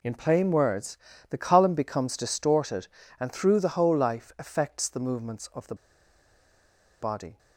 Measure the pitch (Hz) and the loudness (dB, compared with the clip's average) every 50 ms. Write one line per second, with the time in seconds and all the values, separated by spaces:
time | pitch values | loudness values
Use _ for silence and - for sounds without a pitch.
0 | - 120 117 - - 160 160 175 190 190 165 151 143 120 98 101 123 - - _ | -6 -8 -8 -4 0 2 2 4 4 2 2 2 2 2 0 -4 -6 -12 -16 _
1 | _ - - - - _ - - - - 180 180 185 190 175 151 135 - - 143 | _ -20 -20 -20 -12 _ -10 -8 2 6 6 8 8 6 2 0 -2 -2 -2 -2
2 | 127 127 - - 123 - - - - 151 151 151 139 - 117 92 - - _ - | -2 -2 -4 -6 -6 -6 -6 -2 2 2 2 2 2 -2 -6 -8 -8 -10 _ -20
3 | - - - _ 127 127 - - - 190 208 214 185 170 - 180 170 170 165 147 | -20 -20 -10 _ -8 -8 -6 0 2 4 4 4 2 0 0 2 2 2 4 2
4 | 131 117 117 113 - - - - - - - 165 147 - _ - - - _ 127 | 2 0 0 -4 -10 -18 -18 -18 -18 -6 -2 -2 -2 -2 _ -8 -8 -6 _ -6
5 | 127 127 127 120 117 113 110 101 - - _ 139 - - 113 - _ _ _ _ | -4 -4 -4 -4 -6 -8 -10 -10 -14 -14 _ -14 -12 -12 -14 -14 _ _ _ _
6 | _ _ _ _ _ _ _ _ _ _ _ _ _ _ _ _ _ _ _ _ | _ _ _ _ _ _ _ _ _ _ _ _ _ _ _ _ _ _ _ _
7 | - 110 107 101 95 80 - _ _ _ _ | -6 -6 -4 -6 -10 -14 -16 _ _ _ _